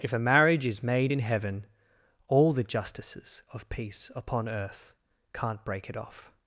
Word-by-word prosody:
If - - -5
a 120 - +1
marriage 145 +5 +6
is 110 -4 -2
made 125 +3 +1
in 140 - +1
heaven, 105 -4 -3 0.6
all 150 +4 +6
the 130 -4 0
justices 105 - -5
of - - -13
peace 105 -2 -5
upon 120 -2 -4
earth 100 -3 -8 0.4
can't 110 -2 -5
break 95 -3 -7
it - - -10
off. - - -13
115 Hz, 165 wpm, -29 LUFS, 105-130 Hz, 0.6 s, marriage